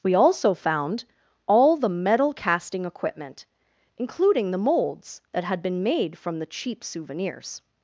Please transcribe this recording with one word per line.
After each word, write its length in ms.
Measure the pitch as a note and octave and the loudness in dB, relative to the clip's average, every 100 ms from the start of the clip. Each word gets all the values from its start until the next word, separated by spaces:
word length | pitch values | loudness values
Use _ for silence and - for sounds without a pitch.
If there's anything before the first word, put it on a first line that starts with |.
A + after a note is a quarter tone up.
We 120 | F#3+ | 2
also 380 | F3+ C#4+ F#4+ A3+ | 6 4 4 0
found 520 | F3 D#3+ D#3 D3 A#3 - _ _ _ - | 0 -2 -2 -2 -6 -8 _ _ _ 2
all 300 | G#3+ C#4+ D#4+ | 6 6 4
the 140 | A3+ | 0
metal 420 | F3 F#3 A#3 C#4+ | 0 2 2 2
casting 540 | C#4 F#3 E3+ - F#3+ F3+ | -2 -2 -2 -2 -6 -6
equipment, 600 | - D#3+ - C#3 - - _ _ _ _ - | -4 -6 -6 -16 -16 -20 _ _ _ _ -10
including 540 | A#3+ - F#4+ F4+ F#3+ | -8 2 2 4 0
the 60 | F#3+ | 0
molds 640 | A3 E4 D#3 D#3+ - - _ | 0 2 0 -6 -16 -20 _
that 120 | - | -6
had 180 | F3 F#3 | -4 -4
been 200 | F#3 F3+ | -2 -2
made 340 | G3+ E4 F3 E3 | 0 0 -2 -6
from 220 | F3 D#3+ | -8 -6
the 60 | D#3 | -8
cheap 380 | - B3+ A3 | -8 -10 -10
souvenirs. 760 | - E3+ D3 D3 F#3 - - - _ _ | -10 -12 -10 -6 -6 -8 -14 -16 _ _